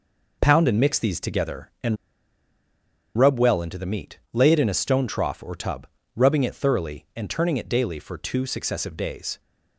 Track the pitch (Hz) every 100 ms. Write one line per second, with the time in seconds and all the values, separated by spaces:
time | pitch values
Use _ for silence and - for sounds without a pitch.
0 | _ _ _ _ 143 151 156 107 143 -
1 | 110 87 - 92 80 69 - _ 120 107
2 | _ _ _ _ _ _ _ _ _ _
3 | _ 110 135 127 123 95 85 87 90 104
4 | - - _ 117 143 160 117 92 - 135
5 | 127 - 78 - 85 87 104 67 - _
6 | _ - 131 147 123 - 139 113 80 73
7 | _ - 104 - 175 135 - 120 113 78
8 | - 90 - 131 131 135 - 95 95 82
9 | 90 67 - - _ _ _